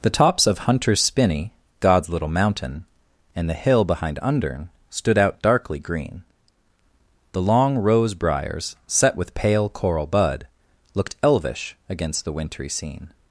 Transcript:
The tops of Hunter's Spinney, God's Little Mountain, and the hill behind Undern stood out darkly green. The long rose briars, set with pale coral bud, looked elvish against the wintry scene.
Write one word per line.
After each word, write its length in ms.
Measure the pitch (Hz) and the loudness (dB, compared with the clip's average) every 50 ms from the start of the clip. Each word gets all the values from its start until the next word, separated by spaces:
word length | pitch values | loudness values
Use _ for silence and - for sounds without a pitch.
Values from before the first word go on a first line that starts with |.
The 80 | - - | 0 0
tops 380 | - - 147 170 180 - - | 2 4 4 4 4 4 2
of 120 | 135 - - | 2 2 0
Hunter's 400 | - - 127 127 - 117 104 - | 0 0 0 2 2 2 2 2
Spinney, 540 | - - - 135 127 95 78 73 85 110 _ _ _ _ _ _ | 0 0 2 2 2 2 0 -2 -6 -8 _ _ _ _ _ _
God's 300 | - 95 92 92 - - | 4 4 4 4 2 0
Little 180 | 87 82 78 | -4 -4 -2
Mountain, 580 | 78 80 90 101 107 101 - - 64 67 80 - _ _ _ _ _ _ _ _ _ _ | -2 0 0 0 0 0 -2 -6 -8 -10 -10 -14 _ _ _ _ _ _ _ _ _ _
and 120 | 90 85 | -4 -2
the 60 | 82 76 | -2 -4
hill 320 | - - 135 131 117 101 | -2 2 2 4 4 4
behind 320 | 85 85 - 85 80 76 - - | 2 0 -2 -2 -6 -6 -4 -2
Undern 460 | 127 147 139 87 69 65 69 80 87 _ _ _ _ | -2 0 0 -2 -4 -6 -8 -12 -14 _ _ _ _
stood 260 | - - - 113 110 | -12 -4 0 2 4
out 280 | 104 101 95 - _ - | 4 4 2 0 _ 2
darkly 340 | 107 120 120 - - 78 | 2 2 2 0 -4 -8
green. 460 | 73 - - 85 80 69 - - 92 - _ _ _ _ _ _ _ _ _ _ _ _ _ _ _ _ _ _ _ _ _ - | -8 -4 -6 -6 -6 -6 -8 -12 -16 -18 _ _ _ _ _ _ _ _ _ _ _ _ _ _ _ _ _ _ _ _ _ -6
The 80 | 95 | -2
long 360 | 90 101 110 123 131 139 139 | 0 2 2 4 2 2 0
rose 380 | 123 98 107 110 113 113 113 101 | 0 2 4 4 4 2 0 -2
briars, 600 | 85 87 82 73 69 71 - - 80 - - - _ _ | -2 -2 0 0 -2 -4 -6 -8 -8 -8 -10 -12 _ _
set 280 | - - - - 135 - | -4 0 2 2 2 2
with 200 | - 87 - _ | 0 -6 -6 _
pale 340 | - - 107 104 107 104 101 | -2 0 2 2 2 0 -2
coral 380 | _ - - 92 85 78 76 | _ -2 -2 0 0 0 -2
bud, 400 | 78 - 104 95 73 65 67 - _ _ _ _ _ _ _ _ _ _ | 0 2 2 2 2 0 -4 -10 _ _ _ _ _ _ _ _ _ _
looked 200 | 98 98 - - _ | -4 -4 -4 -4 _
elvish 560 | - 147 147 104 76 60 57 - - - - _ _ | 2 4 4 4 0 -4 -6 -6 -12 -14 -16 _ _
against 380 | - 95 82 85 80 76 - - | -10 -6 -4 -4 -4 -4 -4 -6
the 80 | - 73 | -6 -6
wintry 340 | 78 78 82 - - 69 | -4 -6 -6 -6 -8 -8
scene. 460 | 71 - - - 76 69 - 76 80 _ _ _ _ | -8 -8 -8 -8 -10 -12 -12 -16 -18 _ _ _ _